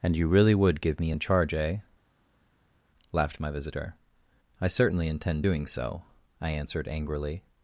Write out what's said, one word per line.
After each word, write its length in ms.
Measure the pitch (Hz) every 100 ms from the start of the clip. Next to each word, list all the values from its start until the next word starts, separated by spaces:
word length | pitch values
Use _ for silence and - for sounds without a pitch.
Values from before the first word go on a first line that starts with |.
"And 140 | 85 80
you 100 | 80
really 280 | 95 107
would 260 | 101 98 78
give 200 | 82 76
me 120 | 80
in 80 | 78
charge 380 | - 95 80 78
eh?" 220 | 78 101 - _ _ _ _ _ _ _ _ _ _ _ _
laughed 280 | 82 73 -
my 80 | 76
visitor. 460 | 73 76 73 80 - _ _ _ _ _ _
"I 60 | 92
certainly 420 | - 123 90 82
intend 340 | 78 95 78
doing 280 | 98 80 71
so," 340 | - 62 - - _ _ _
I 100 | 80
answered 380 | 76 71 82 73
angrily. 560 | 78 76 73 73 85 _ _